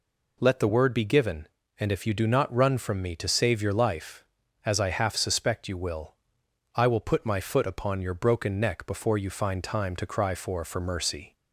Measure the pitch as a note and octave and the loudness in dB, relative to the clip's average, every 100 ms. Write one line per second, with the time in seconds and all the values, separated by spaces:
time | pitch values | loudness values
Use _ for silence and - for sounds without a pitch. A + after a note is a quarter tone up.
0 | _ _ _ _ B2 - A2 A2+ C3 A#2+ | _ _ _ _ 2 4 2 4 4 2
1 | G#2 C#3+ A2 D#2+ D#2 _ _ _ G#2 G2 | 2 2 2 -6 -12 _ _ _ -2 0
2 | A2 G#2 A2 B2+ D3 A#2+ C3+ C3 - G2 | -2 0 2 2 2 2 2 2 -2 -4
3 | F#2 E2+ F2+ - A#2+ A2+ G#2 G2+ A#2 D#2+ | -4 -4 -2 2 2 2 0 2 2 0
4 | - - _ _ _ _ - G#2 F#2+ F2 | -10 -18 _ _ _ _ -2 0 0 0
5 | A2+ - - - B2+ A2 - F#2 F2 D#2+ | 0 0 -2 0 -2 -4 -6 -6 -4 -6
6 | D2 _ _ _ _ _ _ - B2 A2+ | -10 _ _ _ _ _ _ 2 2 2
7 | - D#3+ A2+ G2 - C#3 G2 - G#2 F#2+ | 2 0 0 -2 0 0 0 -4 -4 -2
8 | F2+ F2+ A#2 A#2 G#2 G2 A2 F2+ - G2 | -4 0 2 2 0 0 -2 -2 -8 -4
9 | A#2 G#2+ G2 - G2+ F#2 - A2 F#2+ F2+ | 0 0 -2 -2 -2 -2 -4 -4 -2 -4
10 | - - G2 F#2 - F2+ D#2+ F#2 F2+ F2 | -4 -2 -2 -2 -4 -6 -6 -6 -4 -2
11 | - D2+ - _ _ | -4 -6 -14 _ _